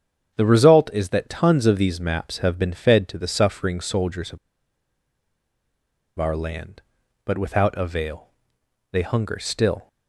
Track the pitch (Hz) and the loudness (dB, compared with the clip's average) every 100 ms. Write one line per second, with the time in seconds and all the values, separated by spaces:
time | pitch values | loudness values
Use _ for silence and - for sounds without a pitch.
0 | _ _ _ - 107 113 143 160 151 104 | _ _ _ -2 4 6 8 8 4 -6
1 | 95 101 - - 170 156 113 98 95 85 | -2 -4 -4 0 2 4 2 2 0 -2
2 | 82 80 - - 92 87 92 87 - 110 | -4 -4 -6 -4 -2 -2 -4 -2 4 4
3 | 92 85 90 - 101 - 95 87 - 101 | 2 -10 -8 0 0 0 -6 -6 -4 -4
4 | 92 87 82 85 _ _ _ _ _ _ | -4 -6 -12 -14 _ _ _ _ _ _
5 | _ _ _ _ _ _ _ _ _ _ | _ _ _ _ _ _ _ _ _ _
6 | _ - 80 80 80 80 80 - _ _ | _ -6 -4 -4 -6 -10 -14 -20 _ _
7 | _ _ - 98 98 101 101 - 87 82 | _ _ -6 -4 -2 0 0 -2 -6 -4
8 | 78 78 _ _ _ _ _ _ _ 92 | -6 -10 _ _ _ _ _ _ _ -4
9 | 90 117 107 - - - 107 87 _ _ | -2 -2 -2 -8 -8 -2 -2 -2 _ _